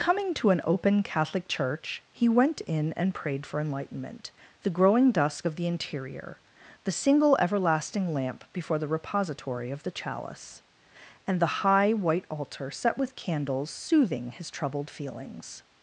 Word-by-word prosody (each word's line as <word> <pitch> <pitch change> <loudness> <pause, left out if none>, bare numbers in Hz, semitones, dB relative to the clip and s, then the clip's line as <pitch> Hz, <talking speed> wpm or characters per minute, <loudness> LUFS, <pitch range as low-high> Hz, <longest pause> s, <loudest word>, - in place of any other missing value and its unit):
Coming 365 +1 +2
to 220 - +3
an 180 -4 +4
open 200 +4 +3
Catholic 175 +2 -2
church, 145 0 -3
he 235 - +2
went 250 +7 +4
in 155 -1 -2
and 185 +2 0
prayed 145 -4 -5
for 150 - -4
enlightenment, 150 - -7 0.3
the 200 - 0
growing 200 +9 +6
dusk 150 -3 0
of 160 -2 -2
the 175 -1 -2
interior, 145 -6 -6 0.5
the 190 - -1
single 285 - +5
everlasting 175 -1 +1
lamp 130 -3 -4
before 165 -3 -2
the 155 - -3
repository 150 -7 -3
of 140 +2 -8
the 180 - -4
chalice, - - -9 0.6
and 185 -2 0
the 170 - +2
high, 195 +2 +5
white 180 -5 +1
altar 145 -2 -7
set 235 - 0
with 265 -1 -3
candles 145 -3 -3
soothing 180 - +1
his 175 +4 -11
troubled 145 0 -4
feelings. 145 -3 -11
170 Hz, 155 wpm, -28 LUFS, 145-200 Hz, 0.6 s, growing